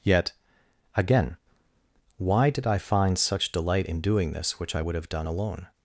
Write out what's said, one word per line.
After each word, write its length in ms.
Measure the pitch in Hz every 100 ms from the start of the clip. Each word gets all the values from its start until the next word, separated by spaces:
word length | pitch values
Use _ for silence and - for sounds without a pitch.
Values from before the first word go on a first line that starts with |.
Yet, 300 | 104 90 - _ _ _ _ _ _
again, 420 | - 92 127 71 85 _ _ _ _ _ _ _ -
why 320 | 92 104 143
did 180 | 139 117
I 100 | 101
find 400 | - 101 95 90
such 340 | - 98 -
delight 360 | 87 85 95
in 160 | - 85
doing 320 | 95 107 80
this 260 | - 78 -
which 160 | 85
I 60 | 80
would 160 | 82
have 140 | 85 76
done 180 | 80 80
alone? 420 | 85 107 85 90 _